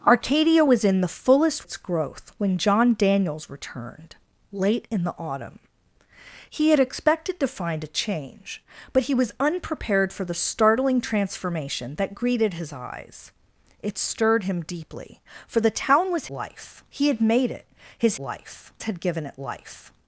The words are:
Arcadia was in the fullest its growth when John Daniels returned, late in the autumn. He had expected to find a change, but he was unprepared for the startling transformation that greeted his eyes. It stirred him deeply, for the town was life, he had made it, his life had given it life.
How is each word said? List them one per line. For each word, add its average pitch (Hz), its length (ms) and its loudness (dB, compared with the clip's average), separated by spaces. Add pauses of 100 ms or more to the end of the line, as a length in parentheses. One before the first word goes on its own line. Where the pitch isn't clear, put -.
Arcadia 311 600 4
was 247 220 4
in 190 160 4
the 180 80 0
fullest 285 560 2
its - 160 -14
growth - 600 -6
when 196 180 0
John 220 400 4
Daniels 196 520 2
returned, - 680 -14 (340)
late 202 400 0
in 180 140 0
the 175 120 -4
autumn. 139 420 -8 (880)
He 311 220 2
had 302 80 6
expected 302 600 0
to 277 80 0
find 165 340 -6
a 156 120 -12
change, - 680 -6 (300)
but 262 120 2
he 277 120 0
was 240 240 2
unprepared 247 720 -2
for - 140 -6
the 175 80 -6
startling 247 680 2
transformation 170 960 -4
that 196 200 -4
greeted 220 400 0
his 160 180 -8
eyes. - 580 -14 (500)
It 208 160 -6
stirred 220 460 0
him 180 240 -2
deeply, - 540 -12 (260)
for - 140 0
the 220 100 4
town 339 400 2
was 339 180 -2
life, - 600 -12
he 285 180 0
had 226 120 0
made 226 300 4
it, - 160 -12 (320)
his - 200 2
life - 640 -10
had 190 160 -6
given 156 280 -4
it - 120 -14
life. - 540 -12 (140)